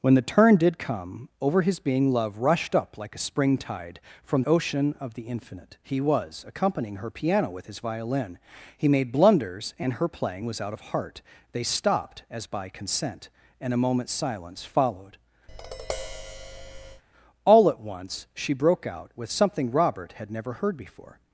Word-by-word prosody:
When 130 Hz, 0 st, +7 dB
the 130 Hz, -, +5 dB
turn 210 Hz, -, +8 dB
did 170 Hz, -2 st, +3 dB
come, 110 Hz, -, -8 dB
over 140 Hz, +8 st, +3 dB
his 190 Hz, -1 st, 0 dB
being 135 Hz, -2 st, +1 dB
love 110 Hz, -4 st, -1 dB
rushed 155 Hz, +6 st, +2 dB
up -, -, 0 dB
like -, -, -11 dB
a -, -, -7 dB
spring 135 Hz, -2 st, +1 dB
tide 90 Hz, -10 st, -10 dB, 0.2 s
from 130 Hz, -, +1 dB
ocean 145 Hz, -2 st, +2 dB
of 130 Hz, -5 st, -10 dB
the 120 Hz, -, -10 dB
Infinite. 110 Hz, -6 st, -11 dB
He 135 Hz, -2 st, -4 dB
was 145 Hz, 0 st, -1 dB
accompanying 120 Hz, -, -3 dB
her 115 Hz, +4 st, -8 dB
piano 185 Hz, -, 0 dB
with 90 Hz, 0 st, -12 dB
his 105 Hz, -, -12 dB
violin. 115 Hz, -3 st, -5 dB, 0.4 s
He 150 Hz, -, +1 dB
made 135 Hz, -4 st, +3 dB
blunders, 140 Hz, -, +4 dB
and 130 Hz, -1 st, -2 dB
her 170 Hz, +5 st, -1 dB
playing 100 Hz, -, -6 dB
was 115 Hz, -2 st, -5 dB
out 105 Hz, +1 st, -6 dB
of -, -, -13 dB
heart. -, -, -5 dB, 0.3 s
They -, -, -4 dB
stopped -, -, 0 dB
as 115 Hz, -3 st, -8 dB
by 95 Hz, +1 st, -8 dB
consent, 95 Hz, 0 st, -4 dB, 0.3 s
and 125 Hz, -, -3 dB
a 120 Hz, -, 0 dB
moment's 125 Hz, -1 st, 0 dB
silence 95 Hz, -6 st, -5 dB
followed. 100 Hz, -6 st, -1 dB, 2.3 s
All 220 Hz, +3 st, +10 dB
at -, -, -2 dB
once 95 Hz, -4 st, -10 dB
she 150 Hz, -, -2 dB
broke 160 Hz, +6 st, +2 dB
out -, -, -10 dB
with 115 Hz, -1 st, -10 dB
something 155 Hz, -, +1 dB
Robert 165 Hz, +5 st, 0 dB
had 110 Hz, -2 st, -12 dB
never 120 Hz, +2 st, -7 dB
heard 205 Hz, -3 st, -2 dB
before. -, -, -19 dB
125 Hz, 170 wpm, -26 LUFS, 110-150 Hz, 2.3 s, All